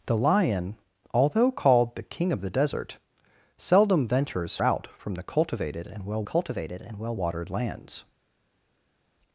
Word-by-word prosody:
The 115 - +2
lion, 110 - +2 0.4
although 150 - +4
called 120 - +4
the - - -8
king 175 +1 -2
of - - -3
the 95 - -4
desert, 140 +9 -1 0.6
seldom 185 - +5
ventures 120 -9 -1
out - - +1
from 100 - -7
the 90 - -8
cultivated 100 - -2
and 105 -3 -11
well 105 +1 -3
cultivated 105 - -3
and 110 -3 -12
well 115 +1 -4
watered 85 -3 -4
lands. 120 -3 -5
115 Hz, 140 wpm, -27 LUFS, 95-150 Hz, 0.6 s, seldom